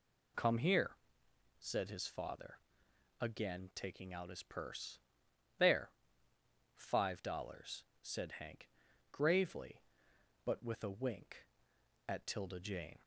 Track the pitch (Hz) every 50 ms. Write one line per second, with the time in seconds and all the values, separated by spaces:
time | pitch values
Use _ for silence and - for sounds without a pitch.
0 | _ _ _ _ _ _ _ - - 117 117 117 127 175 196 165 101 - - _
1 | _ _ _ _ _ - _ _ _ - _ - - - - 110 95 101 104 90
2 | - - - - 85 82 - - - - - - _ _ _ _ _ _ _ _
3 | _ _ _ _ 120 117 110 - 107 95 90 92 95 92 _ - - 95 - -
4 | 92 92 90 87 90 87 90 - - _ - 90 80 64 - - - - - -
5 | _ _ _ _ _ _ _ _ _ _ _ - 180 180 135 76 - - _ _
6 | _ _ _ _ _ _ _ _ _ _ _ _ _ _ _ - - - - 113
7 | 98 95 92 87 - 101 82 78 62 57 - - - - - - - _ _ _
8 | - - - 110 92 80 - - 78 78 78 - - _ _ _ _ _ - _
9 | _ _ - - 143 156 180 190 185 - - - 64 - - - - _ _ _
10 | _ _ - _ _ _ _ _ _ 123 117 - - 117 113 - - 101 98 107
11 | 127 127 104 - - _ - - - _ _ _ _ _ _ _ _ _ _ _
12 | _ - 101 90 - - - 110 98 90 92 92 90 98 98 90 78 - - -
13 | -